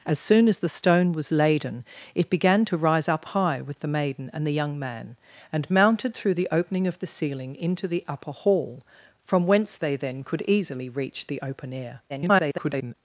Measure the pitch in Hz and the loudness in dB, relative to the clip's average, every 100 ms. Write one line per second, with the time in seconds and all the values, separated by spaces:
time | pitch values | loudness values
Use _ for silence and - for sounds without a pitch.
0 | - 156 - 220 226 196 165 - 180 175 | -2 -2 4 6 6 2 -4 0 4 4
1 | 180 156 147 156 151 151 127 120 - - | 4 0 0 2 4 2 -2 -8 -12 -20
2 | - - 170 175 185 202 226 165 160 160 | -6 -4 0 2 4 4 2 2 2 2
3 | 156 156 - 196 180 131 135 143 147 151 | 2 -2 -2 -2 0 -2 -6 -8 -4 -2
4 | 143 135 131 - 151 147 147 143 135 117 | -2 -6 -10 -4 -2 0 -2 -4 -8 -8
5 | 110 123 _ - - 156 143 190 208 226 | -12 -18 _ -20 -6 -6 2 6 6 4
6 | 247 - 208 175 180 165 175 185 185 165 | -2 -2 -2 0 0 0 0 -2 -2 -4
7 | - - 151 135 131 139 170 180 185 170 | -10 -6 -6 -4 -10 -6 -4 -2 -2 -4
8 | - 143 - 139 202 190 120 123 _ - | -4 -10 -10 -2 2 2 0 -12 _ -20
9 | _ _ - 185 175 202 214 - 156 139 | _ _ 0 2 4 2 2 -4 -4 -2
10 | 135 131 131 156 - 208 175 131 127 123 | -4 -6 -6 -6 0 0 0 -8 -6 -6
11 | 131 - - 143 139 135 131 131 120 123 | -6 -8 -10 -8 -6 -8 -10 -10 -10 -14
12 | _ 139 143 196 151 - 151 139 123 - | _ -6 2 4 4 -2 -4 -4 -6 -12